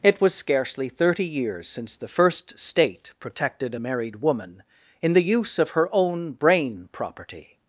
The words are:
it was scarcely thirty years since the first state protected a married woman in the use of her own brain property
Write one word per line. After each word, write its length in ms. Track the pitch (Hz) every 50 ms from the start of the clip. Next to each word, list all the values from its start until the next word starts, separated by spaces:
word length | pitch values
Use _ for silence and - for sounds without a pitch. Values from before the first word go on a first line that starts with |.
| -
it 160 | 202 196 -
was 140 | 196 185 -
scarcely 560 | - - - 143 135 127 - - - 135 123
thirty 360 | - - 170 175 170 - 185
years 420 | 165 151 139 123 110 95 87 82
since 280 | - - 123 117 107 -
the 120 | - 123
first 500 | 107 - - 175 180 170 - - - -
state 560 | - - - - 175 156 113 90 - _ - _ _
protected 560 | - 123 - - 151 135 - _ 135 120 113
a 40 |
married 380 | 117 117 127 131 120 113 113 107
woman 460 | 104 131 156 139 110 95 90 87 98 - _ _ _ _ _ _ _
in 100 | - 165
the 100 | 170 185
use 360 | 175 175 220 240 214 - -
of 140 | - 160 -
her 180 | - 160 160 180
own 400 | - 202 185 175 175 170 170 160
brain 560 | 123 - 147 156 185 175 147 127 107 92 90 - -
property 640 | - 120 87 - - 87 - 92 80 78 _ _ _ _